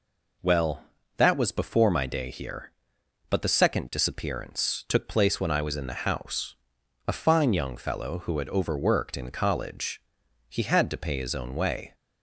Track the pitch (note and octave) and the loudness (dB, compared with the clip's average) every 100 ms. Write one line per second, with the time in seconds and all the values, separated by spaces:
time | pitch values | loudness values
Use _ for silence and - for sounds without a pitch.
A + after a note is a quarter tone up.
0 | _ _ _ _ F2+ E2+ E2 D2 - _ | _ _ _ _ 2 4 2 -2 -10 _
1 | _ - F3 D#3 A2+ - - A#2+ A2+ D#2+ | _ 2 4 4 0 0 0 4 4 4
2 | C2 C2 B1+ - C2+ - - _ _ _ | 0 -4 -6 -8 -8 -8 -12 _ _ _
3 | _ _ _ G2 F2+ - E3+ G2 B1+ D2+ | _ _ _ -2 2 4 4 2 -4 -2
4 | - - D2+ B1+ G1+ - - - - A#2+ | -2 -2 -6 -6 -6 -4 -2 -2 0 0
5 | - A2+ G2+ - F2 D2+ D2+ D2 C2 B1+ | 2 2 2 2 0 0 0 -4 -4 -4
6 | G2+ E2+ - - - - _ _ _ _ | -2 -2 -4 -6 -6 -12 _ _ _ _
7 | - - - D#3+ C#3+ F#2 C2+ A#1+ - G#1 | -6 0 4 6 6 4 0 -4 -4 -4
8 | B1 F2 - D2+ C#2 G2 E2+ D2 E2+ G2 | -4 -4 -2 -2 0 0 0 0 2 2
9 | - C#2+ B1+ - G2+ D2 G1+ G1+ - - | -2 -8 -8 -2 0 0 -4 -8 -8 -10
10 | _ _ _ _ _ - A2+ F3 G2 - | _ _ _ _ _ -4 2 2 2 -2
11 | - C#2 B1+ C#2 B1 C#2 F2+ A#1 - _ | -2 -2 -2 -4 -4 -2 -2 -2 -8 _
12 | _ _ | _ _